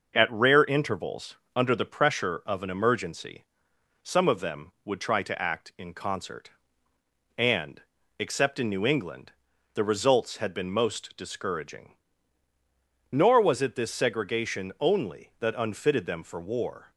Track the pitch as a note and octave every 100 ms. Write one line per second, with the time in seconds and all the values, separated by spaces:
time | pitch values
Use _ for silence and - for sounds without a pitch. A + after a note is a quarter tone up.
0 | _ A#2 A2+ A2 B2 C#3+ D3 C#3 D3 F#2+
1 | D#2 G1+ - - _ B2+ B2+ A2 G#2 -
2 | D3 - F#2+ E2 - F#2+ F#2+ F#2 A2+ A#2+
3 | F2+ D#2+ - - _ _ _ _ _ _
4 | - F3+ F3+ G#2 F2 D2 D#2+ _ G#2 F#2+
5 | - G#2+ F#2+ - F2 D#2+ - - F2+ E2
6 | G2+ F#2+ - A#1 - _ _ _ _ _
7 | _ _ _ - B2 G#2 D2 - _ _
8 | _ _ C#3 - C#3 - A#2 G2 A2+ D3+
9 | F2 C2 - _ _ _ _ - G#2 G#2
10 | C3+ B2+ - - G#2 F2 F2+ G#2 A#2 -
11 | - - F2+ - G#2 E2+ D2 - - _
12 | _ _ _ _ _ _ _ _ _ _
13 | _ C3 G3+ B3+ F#3+ B2 C3+ - A2+ -
14 | B2+ A2 G2 A#2 A2+ A2 F#2+ - D3+ G3+
15 | G#2+ C#2+ - _ A2+ A#2 A2 G2+ D3+ C3+
16 | F2+ E2+ E2+ E2+ F2 A#2+ F2+ - -